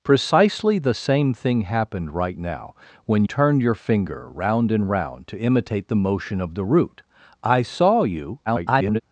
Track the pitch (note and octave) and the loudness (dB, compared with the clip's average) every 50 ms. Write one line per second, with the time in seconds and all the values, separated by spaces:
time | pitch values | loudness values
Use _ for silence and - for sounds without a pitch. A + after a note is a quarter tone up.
0 | _ - C#3 B2+ - - E3 D#3+ G3+ G#3 - - - G#3+ G#3+ F#3+ C3+ C3+ A2 - | _ 4 4 4 4 2 4 4 4 4 2 0 -2 0 0 2 0 0 -2 0
1 | - - C3+ C#3+ D3 C3+ A#2 - - C3 B2 A#2 G#2 F2 A#2 A2+ A2 - - F#2 | 0 0 2 2 2 0 -2 -2 -2 -2 0 0 -2 -2 -2 -2 -2 -2 -4 -8
2 | E2+ D2+ D2 F2 F2+ F2+ F2 E2 F2 F2 D#2 - - - _ _ - - - - | -6 -6 -4 -4 -4 -4 -4 -6 -8 -8 -8 -8 -12 -16 _ _ -20 -20 -20 -14
3 | _ - G#2+ G#2+ G#2 - - - C#3+ D3 D3 C#3 A#2+ A#2+ A2 - - - A2+ G#2 | _ 0 2 2 2 0 2 2 2 4 4 2 2 2 0 -2 0 0 0 0
4 | F#2+ D2+ C#2+ B1 B1 B1+ C2 D2+ F2+ G#2 A2 A#2 A#2 G#2 A2 G#2+ G#2 F#2+ G2+ F#2+ | 0 -4 -8 -12 -12 -14 -8 -4 -2 0 2 2 2 2 2 0 0 0 0 -2
5 | E2+ C2+ B1+ B1+ - - - G2 A2+ B2 C3 B2 - - A#2 G2+ F#2+ - A2+ G#2 | -2 -4 -8 -14 -14 -14 -10 -4 -2 0 0 0 0 -2 -6 -6 -4 -2 0 0
6 | F#2+ F#2+ G2+ F#2+ - - G#2 F#2 F#2 E2+ E2 G2+ G2 G2 C#3 F3 C#3 - _ - | 2 0 0 -2 -4 -6 -4 -4 -4 -4 -4 -6 -2 2 2 2 2 0 _ -20
7 | _ _ _ _ - - - _ - G#2+ B2+ B2+ B2 - - - F3 F#3+ A3 A#3+ | _ _ _ _ -20 -20 -20 _ 0 0 2 2 0 -4 -2 2 2 2 4 2
8 | F3+ A2 F2+ D#2 C#2+ E2+ A2+ - _ A2 A#2 G#2 F2 F2+ B2+ C3+ - G#3 - A3+ | 0 0 -2 -6 -6 -8 -12 -8 _ -2 -2 -2 0 0 0 2 2 0 -2 -2
9 | _ _ | _ _